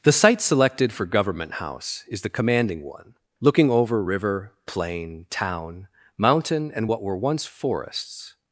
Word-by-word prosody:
The 150 - +8
site 210 +8 +7
selected 135 - +3
for - - -4
Government 90 -4 -1
House - - -7
is - - -8
the - - -3
commanding 120 -8 +1
one, 70 - -16 0.3
looking 145 0 +6
over 120 -3 +2
river, 100 +1 -3
plain, 85 -2 -7
town, 90 +1 -6 0.3
mountain, 150 - +2
and 110 0 -3
what 115 -1 -1
were 100 -2 -4
once 145 +7 -1
forests.... - - -6
110 Hz, 150 wpm, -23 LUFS, 90-135 Hz, 0.3 s, The